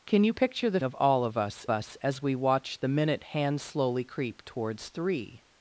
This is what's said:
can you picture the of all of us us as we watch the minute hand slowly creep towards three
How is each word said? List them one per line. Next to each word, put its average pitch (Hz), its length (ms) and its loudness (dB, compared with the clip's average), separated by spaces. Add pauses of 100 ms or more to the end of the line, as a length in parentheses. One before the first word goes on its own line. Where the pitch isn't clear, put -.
can 208 160 6
you 220 100 4
picture 247 400 0
the 185 120 0
of 131 140 -2
all 135 280 4
of 113 140 -2
us 104 320 -2
us 107 320 -2
as 135 180 -2
we 139 140 0
watch 131 460 0
the 135 80 0
minute 151 340 0
hand 143 380 -2
slowly 127 420 -2
creep 123 420 -6
towards 110 440 -6
three 156 560 -6 (160)